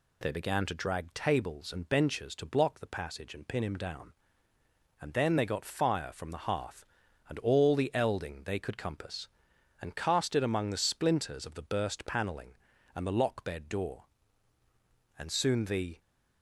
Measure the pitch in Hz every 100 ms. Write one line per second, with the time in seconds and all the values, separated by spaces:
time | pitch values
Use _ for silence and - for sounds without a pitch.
0 | _ _ 78 78 87 98 98 85 98 92
1 | 82 - 151 143 92 73 - 90 85 135
2 | 147 - 69 - 80 135 156 - - -
3 | 85 - 76 73 73 127 107 95 92 76
4 | - _ _ _ _ _ _ _ _ _
5 | 76 76 151 160 110 107 - - 139 98
6 | 67 - 82 82 - 87 62 - - _
7 | _ _ - 101 113 139 143 143 131 123
8 | 117 98 78 69 71 101 - - 90 78
9 | - - - _ _ _ _ _ - -
10 | - 175 - 151 127 110 104 98 - -
11 | 160 160 - 78 90 - 78 101 101 -
12 | - 123 101 73 62 - _ _ _ 90
13 | 92 101 127 - - 82 76 101 87 62
14 | - _ _ _ _ _ _ _ _ _
15 | _ - 78 - 135 120 104 98 90 82
16 | _ _ _ _